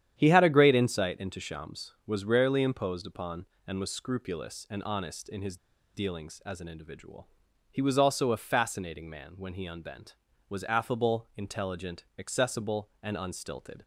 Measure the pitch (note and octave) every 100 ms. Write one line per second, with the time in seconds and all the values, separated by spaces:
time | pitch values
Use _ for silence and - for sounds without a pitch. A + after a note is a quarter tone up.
0 | _ _ D3+ F3+ F3+ C#3+ C#3+ B2 B2 -
1 | F2+ D#2 F#2+ F#2 - D2+ D2+ - - _
2 | - G#2 G2 A#2+ C3 C3+ C3 C3 F#2+ F2+
3 | E2+ - F2 E2+ F#2 _ - F#2+ G2 -
4 | - B2 - E2 A#1 - - G2+ G#2 G2+
5 | E2+ - - G#2 G2 F#2 _ _ _ -
6 | G2 E2+ D#2 - G2+ F2+ E2+ D#2+ D2+ D2
7 | - - - _ _ _ _ - C#3 C3
8 | C#3 - C3 A2 - C3 A2+ - F2 D#2
9 | D#2+ D2+ C#2+ F2 F#2+ F2+ F2 E2+ D#2 C2
10 | - _ _ _ _ G2 F#2 A2+ - A#2+
11 | A#2 A2+ - - G2 - F#2+ F2+ F2+ F2
12 | _ - - - B2 - G#2+ G#2+ G#2 _
13 | G#2+ F#2+ F#2 - - C2+ - -